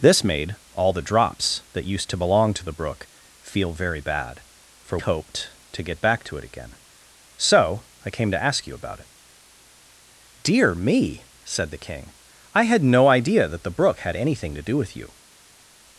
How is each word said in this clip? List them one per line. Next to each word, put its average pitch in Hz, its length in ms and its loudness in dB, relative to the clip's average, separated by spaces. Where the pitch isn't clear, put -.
This 165 220 6
made 82 320 -2
all 92 200 0
the 87 100 -4
drops - 580 0
that 92 120 -6
used 98 240 -4
to 98 80 -4
belong 98 380 2
to - 100 -10
the 82 60 -8
Brook 76 360 -8
feel 92 340 -4
very 82 280 -6
bad, 73 400 -8
for - 160 -6
hoped - 560 -6
to - 80 -10
get 82 180 -8
back 113 240 0
to - 140 -12
it 65 60 -12
again. 60 320 -18
So 104 480 2
I 101 40 -6
came 107 220 0
to 80 100 0
ask 139 240 -2
you - 100 -12
about 104 240 -12
it."" - 80 -20
Dear 170 300 4
me!" 101 520 0
said - 260 -4
the - 140 -14
King." 69 300 -14
I 220 100 4
had 220 180 2
no 127 280 6
idea 127 360 4
that 80 180 -8
the 92 120 -6
Brook 170 240 2
had 85 160 -6
anything 107 380 -4
to 73 80 -10
do 107 160 -2
with 120 180 -4
you. - 160 -14